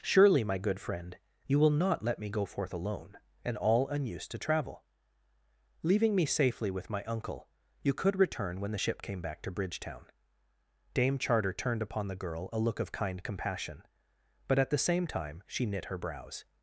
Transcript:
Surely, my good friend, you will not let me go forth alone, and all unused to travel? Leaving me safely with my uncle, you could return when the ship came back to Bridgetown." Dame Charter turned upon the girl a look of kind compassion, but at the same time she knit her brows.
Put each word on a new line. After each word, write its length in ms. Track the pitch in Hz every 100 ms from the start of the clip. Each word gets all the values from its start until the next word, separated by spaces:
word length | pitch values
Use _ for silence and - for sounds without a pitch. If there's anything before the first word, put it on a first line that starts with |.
Surely, 400 | - 190 202 156
my 140 | 104 98
good 220 | 101 95
friend, 380 | - 87 87 - _ _
you 140 | - 143
will 100 | 151
not 340 | 151 190 -
let 140 | 113 -
me 120 | 104
go 160 | 104
forth 280 | 101 - 90
alone, 440 | 87 95 101 - - _ _
and 120 | - 113
all 300 | 104 117 135
unused 420 | 147 127 85 -
to 80 | -
travel? 440 | - 156 113 - _ _ _ _ _ _ _ _ _ _
Leaving 320 | 160 202 220
me 100 | 196
safely 460 | 156 - 131 - 104
with 180 | 92 -
my 140 | 104
uncle, 440 | 110 113 - 69 - _ _ _
you 100 | 135
could 220 | 135 190
return 440 | 185 190 - 95 90
when 120 | 101
the 80 | 107
ship 240 | - -
came 200 | - 92
back 200 | 82 76
to 100 | -
Bridgetown." 540 | 92 92 - - 65 - _ _ _ _ _ _ _ _
Dame 240 | - 127 139
Charter 360 | - 117 98
turned 280 | - 127 113
upon 260 | 107 110 101
the 80 |
girl 340 | 92 87 82 92
a 80 | 113
look 200 | 113 110
of 120 | 101
kind 320 | - 101 92
compassion, 600 | - 98 104 92 - 78 - _ _ _ _ _ -
but 120 | 135
at 100 | 165
the 80 | 143
same 280 | - 175 175
time 360 | 95 76 78
she 200 | - -
knit 200 | 113 98
her 120 | - 90
brows. 460 | 85 71 62 - - _